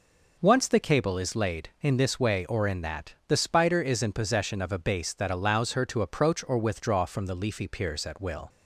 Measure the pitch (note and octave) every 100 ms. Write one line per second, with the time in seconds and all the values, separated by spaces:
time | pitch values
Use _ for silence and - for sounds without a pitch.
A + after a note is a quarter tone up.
0 | _ _ _ _ F3+ B3+ - A3+ - C#3+
1 | G#2 F#2 F2+ A2+ G2 D#2+ - _ D3 B2+
2 | C3 - A#2+ G2 F2 A#2 G2+ F#2 D#2+ D#2
3 | - - _ D3 - E3 E3+ F3 C3+ A#2+
4 | A2 A2 G#2 A2 - G#2 F2+ F#2+ A2 F#2
5 | D#2+ - F#2+ F2+ G2+ G#2+ A#2+ C3 B2+ A#2
6 | G2 - D3+ E3+ - B2 A2 G2 - G2
7 | F2 - F#2+ F2 G#2+ - F#2+ - F2+ D#2+
8 | - D2+ F#2 D#2+ D2 _